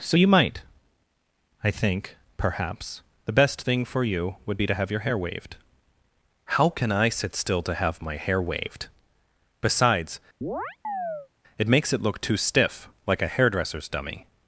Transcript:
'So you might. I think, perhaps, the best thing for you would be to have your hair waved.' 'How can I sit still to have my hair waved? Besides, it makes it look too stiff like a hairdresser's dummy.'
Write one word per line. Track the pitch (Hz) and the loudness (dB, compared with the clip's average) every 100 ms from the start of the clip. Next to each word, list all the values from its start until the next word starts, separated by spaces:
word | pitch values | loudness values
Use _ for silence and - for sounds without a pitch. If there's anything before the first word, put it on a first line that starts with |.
'So | - 170 | 4 6
you | 190 | 8
might. | 190 95 - - _ _ _ _ _ _ _ _ _ | 8 6 -2 -18 _ _ _ _ _ _ _ _ _
I | 107 | 0
think, | - 107 92 - - _ - | 2 0 0 -6 -18 _ -2
perhaps, | 98 - 85 - - - _ _ - | -2 0 -4 -6 -12 -16 _ _ 0
the | |
best | 113 139 - | 4 4 2
thing | - 123 | -2 0
for | 120 131 | 0 -2
you | 123 90 90 - - | 0 0 -2 -6 -8
would | 101 | -2
be | 101 | -2
to | |
have | 98 95 | 0 -2
your | 107 | -2
hair | 113 113 | -2 -2
waved.' | 87 - - - _ _ _ _ _ _ _ _ - | -4 -8 -14 -20 _ _ _ _ _ _ _ _ -4
'How | - 160 | 2 2
can | - 117 | 2 0
I | 101 113 | 2 2
sit | - 98 | 0 -6
still | - - 92 | -4 -2 -2
to | 85 | -2
have | 82 90 - | 0 -2 -2
my | 80 76 | -8 -6
hair | - 95 | -2 0
waved? | 85 76 - - - _ _ _ _ _ _ _ | 0 -4 -8 -10 -16 _ _ _ _ _ _ _
Besides, | 110 - 123 98 80 - _ _ 170 269 508 - 855 784 679 622 554 _ _ - | -2 4 4 2 -2 -12 _ _ -6 -6 -8 -10 -10 -6 -6 -8 -14 _ _ -4
it | 107 | 2
makes | 131 - | 2 2
it | 123 | -2
look | 104 - | -2 -4
too | - 107 | -4 -2
stiff | - 139 113 - - _ - | 0 2 0 -2 -20 _ -2
like | 95 | 0
a | 82 | 0
hairdresser's | - 123 98 80 80 - | 2 2 2 -4 -8 -8
dummy.' | 73 71 - - _ | -8 -6 -12 -16 _